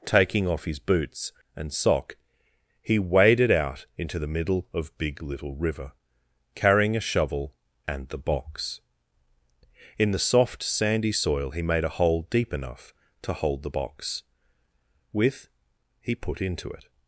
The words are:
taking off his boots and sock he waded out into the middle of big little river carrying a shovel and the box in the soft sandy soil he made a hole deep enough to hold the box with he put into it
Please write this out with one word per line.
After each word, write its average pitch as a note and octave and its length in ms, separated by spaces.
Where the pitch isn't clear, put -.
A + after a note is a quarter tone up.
taking G2 420
off E2+ 180
his D2+ 140
boots - 520
and D#2 180
sock - 440
he - 160
waded G#2 540
out C#2+ 340
into E2 200
the D2+ 100
middle E2 460
of D#2+ 240
big D2+ 240
little C#2+ 340
river C#2+ 380
carrying G#2 400
a A2+ 40
shovel D2 540
and C2+ 220
the C#2+ 80
box - 640
in G#2 140
the F#2+ 80
soft - 440
sandy A2 480
soil C#2 400
he E2 100
made E2 220
a D#2+ 60
hole E2 400
deep A#2+ 240
enough C2 400
to F#2+ 120
hold C#2+ 300
the D2 60
box - 560
with A2 360
he A#2+ 140
put - 260
into F2+ 280
it - 200